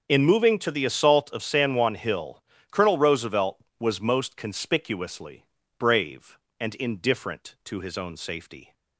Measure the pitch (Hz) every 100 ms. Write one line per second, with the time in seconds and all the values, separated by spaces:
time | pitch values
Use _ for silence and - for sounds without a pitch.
0 | - 143 143 220 226 208 - 147 131 -
1 | 151 147 - 117 - 147 143 123 117 101
2 | 113 95 73 - _ _ _ - 214 165
3 | 147 139 113 101 95 - _ _ 113 95
4 | 110 131 131 - 110 - - 165 - 98
5 | 87 - 78 65 _ _ _ _ 120 113
6 | 78 67 _ _ _ _ 113 - 123 98
7 | 117 127 95 76 - _ - 101 90 98
8 | 90 78 - 85 - 69 67 _ _